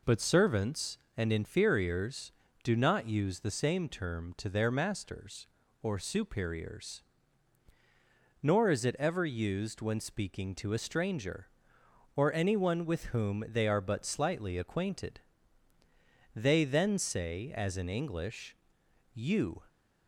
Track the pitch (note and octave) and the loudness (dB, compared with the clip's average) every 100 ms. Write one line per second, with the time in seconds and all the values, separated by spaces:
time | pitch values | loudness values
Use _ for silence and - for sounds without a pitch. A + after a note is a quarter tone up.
0 | - A#2 - E3 G3+ G#2+ G#2 - - - | 2 2 6 6 6 4 0 -4 -8 -10
1 | _ - A2+ A2 G#2+ F3+ G#3+ B2 F2 F2 | _ -2 2 2 2 2 4 4 2 0
2 | G#2+ - - _ _ _ - A2+ C#3 G3 | -2 -6 -14 _ _ _ 0 4 4 2
3 | A2+ G#2+ G2 F2+ G#2+ - D3 F#3 E3 - | 0 0 0 -2 -4 0 0 0 -4 -6
4 | F2+ E2+ E2+ - G#2 G2+ A2+ B2+ F#3 F#3+ | -6 -4 -8 -8 -2 2 2 2 -2 -4
5 | - - F#2+ - - _ _ _ A2+ G2+ | -8 -12 -12 -18 -18 _ _ _ -4 -4
6 | - G3+ A3 - F2 E2 E2+ - - - | -2 -4 -2 -4 -4 -4 -8 -10 -12 -16
7 | _ _ _ _ _ _ - _ _ _ | _ _ _ _ _ _ -20 _ _ _
8 | _ _ _ _ C#3 G3 A3 C3+ A#2+ - | _ _ _ _ 4 6 6 4 2 0
9 | D3+ F3 E3+ A#2 G#2+ G2 A2 - A2 A2 | -2 0 -2 0 0 0 -2 -4 -2 -2
10 | - - G2 - F#2+ F#2+ G#2 A2+ - D#3+ | -4 -4 -4 -4 -6 -4 -2 -2 -2 -2
11 | F#3 F3 G2 - - _ _ _ _ _ | -2 -4 -6 -10 -16 _ _ _ _ _
12 | _ - D3 D#3+ F3 G#3+ F#3 E3+ E3 E3 | _ 2 2 4 2 4 2 0 0 -2
13 | - A#2+ G#2 G2+ A2 A2+ G#2+ G#2 G2 G2+ | 0 0 0 0 -2 2 4 2 2 -2
14 | - - D3+ F3+ G2+ F2 F2 E3+ F#3+ F3+ | -2 -2 0 0 -2 -4 -2 -4 -4 -4
15 | F2 - _ _ _ _ _ _ _ _ | -8 -10 _ _ _ _ _ _ _ _
16 | _ _ _ A2+ A#2+ D#3+ C#3+ C#3+ G3+ G3 | _ _ _ 0 4 4 4 2 2 0
17 | - G2+ E2+ F2 C3 - G2 F#2 E2 G#2 | 0 -2 -2 -4 -6 -4 -2 -2 -4 -4
18 | D3 F2 F#2 - - - _ _ _ _ | -4 -4 -6 -8 -16 -20 _ _ _ _
19 | _ A2+ B2+ G#3+ A#2+ - - _ _ _ | _ -8 -2 0 0 -4 -18 _ _ _